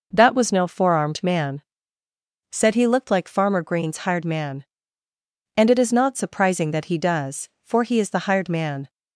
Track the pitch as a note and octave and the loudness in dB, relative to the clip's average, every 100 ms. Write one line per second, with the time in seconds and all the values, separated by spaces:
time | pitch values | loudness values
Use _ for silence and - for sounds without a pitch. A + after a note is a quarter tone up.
0 | _ F#3 A#3+ B3+ A3+ F#3+ F3+ - F#3 E3 | _ 4 4 4 0 0 -2 0 2 2
1 | D3 D3+ F#3+ F3 C#3+ C#3 _ _ _ _ | 0 -2 -2 -2 -4 -8 _ _ _ _
2 | _ _ _ _ _ - A3 A3 A#3+ B3 | _ _ _ _ _ 0 2 2 2 0
3 | - F#3+ - - G3+ F#3+ D#3+ E3+ D#3+ - | 0 -2 0 -2 0 -2 -2 -4 -4 -4
4 | F#3+ F3 E3 D#3+ D3 C#3 - _ _ _ | -4 -4 -4 -6 -6 -10 -16 _ _ _
5 | _ _ _ _ _ - A3 B3 A#3+ A#3+ | _ _ _ _ _ 2 4 4 4 2
6 | C4+ - F#3 - F#3+ F#3 D#3 D#3 - E3 | 0 -2 -8 0 0 2 -2 -2 -4 -2
7 | F3 E3 C3+ C#3 - _ _ A#3 A#3 A#3 | 0 -2 -4 -10 -14 _ _ -2 0 0
8 | G3+ - - G3 F3+ E3 D#3 C#3 C#3 _ | 0 -4 -2 -2 -2 -4 -4 -6 -10 _
9 | _ | _